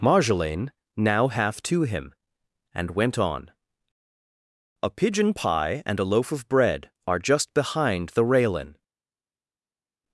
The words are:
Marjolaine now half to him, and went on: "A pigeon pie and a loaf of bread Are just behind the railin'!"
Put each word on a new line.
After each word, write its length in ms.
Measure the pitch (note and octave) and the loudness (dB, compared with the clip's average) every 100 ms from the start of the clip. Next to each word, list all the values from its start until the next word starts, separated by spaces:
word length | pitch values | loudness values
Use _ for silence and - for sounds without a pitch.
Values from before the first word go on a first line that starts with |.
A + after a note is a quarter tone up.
Marjolaine 680 | A2+ F3+ A#2 F#2+ D#2+ D#2+ C3+ _ _ - | 4 4 4 0 0 -4 -8 _ _ 0
now 300 | G#2+ G#2 C3 | 2 2 0
half 340 | A#2 G#2+ - | 0 -2 -2
to 220 | - F3 | -4 -2
him, 320 | C#3+ F2+ C#2 _ _ _ _ _ _ | 0 -4 -8 _ _ _ _ _ _
and 220 | F2+ F2 | -8 -4
went 240 | F#2 A#2+ A#2+ | 0 -2 0
on: 320 | F#2 C2+ C2+ _ _ _ _ _ _ _ _ _ _ _ _ _ | -2 -2 -10 _ _ _ _ _ _ _ _ _ _ _ _ _
"A 80 | G2 | -6
pigeon 420 | - G#3 G3+ G#3 | -2 -2 2 0
pie 520 | G3+ G2+ E2 D#2 B2+ | 0 0 0 0 -4
and 140 | - G2+ | -4 -2
a 100 | F#2+ | 0
loaf 220 | G#2+ B2+ | 0 0
of 180 | D3+ A#2+ | -8 0
bread 400 | C3 A2+ C#2+ - _ | 2 2 0 -8 _
Are 140 | - F2+ | -4 -2
just 340 | G#2+ D3 - | 2 0 2
behind 600 | - C3+ D#3+ C#3 F#2 E2+ | -2 -2 -2 0 -2 -2
the 100 | - | 0
railin'!" 520 | A#2 C3 A#2 E2+ C#2 - _ _ _ _ _ _ _ _ _ _ _ _ _ | 2 4 2 -2 -8 -18 _ _ _ _ _ _ _ _ _ _ _ _ _